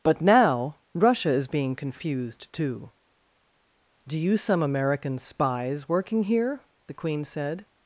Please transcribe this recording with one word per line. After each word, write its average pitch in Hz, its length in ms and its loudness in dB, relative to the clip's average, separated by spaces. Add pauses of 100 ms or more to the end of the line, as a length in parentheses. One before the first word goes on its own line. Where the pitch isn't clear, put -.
But 160 180 2
now 160 560 4 (160)
Russia 214 360 4
is 135 180 2
being 135 280 -2
confused, 127 760 -6
too." 131 400 -4 (1160)
"Do 147 100 -4
you 175 180 2
some 190 280 2
American 139 560 0
spies 135 680 -4
working 190 360 0
here?" 233 380 0 (260)
the 147 80 -12
Queen 151 280 -4
said. 156 440 -8 (180)